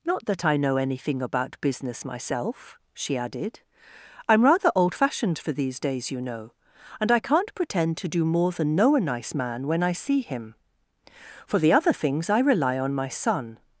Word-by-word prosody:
Not 350 Hz, +3 st, -2 dB
that 195 Hz, -4 st, -2 dB
I 150 Hz, -3 st, +3 dB
know 135 Hz, -2 st, +1 dB
anything 135 Hz, +1 st, -2 dB
about 125 Hz, +1 st, -3 dB
business 130 Hz, -3 st, -3 dB
myself," -, -, -6 dB
she 140 Hz, -, -4 dB
added. 125 Hz, -, -6 dB, 0.7 s
"I'm 220 Hz, +1 st, +7 dB
rather 345 Hz, +7 st, +6 dB
old 180 Hz, -1 st, +3 dB
fashioned 235 Hz, -, +1 dB
for 155 Hz, -, -4 dB
these 130 Hz, -2 st, -3 dB
days, 130 Hz, -3 st, -3 dB
you 130 Hz, -, -5 dB
know, 115 Hz, -3 st, -8 dB, 0.5 s
and 215 Hz, +2 st, +2 dB
I 240 Hz, -, +6 dB
can't 335 Hz, -, +1 dB
pretend 165 Hz, -, -1 dB
to -, -, -5 dB
do 170 Hz, 0 st, 0 dB
more 170 Hz, +2 st, +2 dB
than 155 Hz, -3 st, -1 dB
know 245 Hz, -, +5 dB
a 280 Hz, -, +3 dB
nice 125 Hz, -, -4 dB
man 125 Hz, -1 st, -4 dB
when 165 Hz, +3 st, +1 dB
I 180 Hz, -, +2 dB
see 275 Hz, +10 st, 0 dB
him; 120 Hz, -, -9 dB, 0.9 s
for -, -, 0 dB
the 160 Hz, +1 st, +5 dB
other -, -, +5 dB
things 155 Hz, +5 st, -2 dB
I 215 Hz, -, +4 dB
rely 165 Hz, -, +2 dB
on 135 Hz, +1 st, -2 dB
my 135 Hz, 0 st, -3 dB
son." 115 Hz, -3 st, -3 dB
155 Hz, 190 wpm, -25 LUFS, 130-205 Hz, 0.9 s, I'm